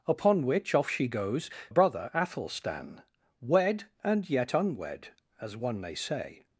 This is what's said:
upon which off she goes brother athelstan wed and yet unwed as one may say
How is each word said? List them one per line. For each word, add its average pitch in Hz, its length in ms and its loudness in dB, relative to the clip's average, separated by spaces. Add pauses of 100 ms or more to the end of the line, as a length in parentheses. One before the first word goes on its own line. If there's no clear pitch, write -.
upon 170 380 4
which 156 300 2
off 147 160 4
she 127 200 -2
goes 110 420 -4 (180)
brother 175 460 4
athelstan 87 880 -4 (380)
wed 180 440 2 (180)
and 202 280 0
yet 127 240 0
unwed 98 540 -2 (320)
as 107 160 -8
one 113 240 -4
may 87 140 -8
say 80 480 -6 (180)